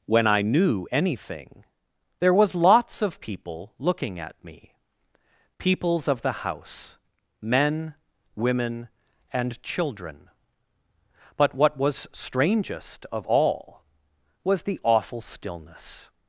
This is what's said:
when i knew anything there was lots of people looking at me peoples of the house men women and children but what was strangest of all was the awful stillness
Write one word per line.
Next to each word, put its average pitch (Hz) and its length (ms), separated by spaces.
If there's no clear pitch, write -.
when 110 220
i 104 140
knew 113 500
anything 120 720
there 180 140
was 190 220
lots 185 460
of 190 200
people 90 580
looking 123 420
at - 240
me - 320
peoples 175 500
of 127 140
the 131 100
house - 680
men 147 520
women 117 540
and 123 300
children 90 680
but 143 180
what 139 240
was 139 360
strangest 147 1000
of 110 160
all 127 580
was 190 200
the 202 200
awful 113 380
stillness - 920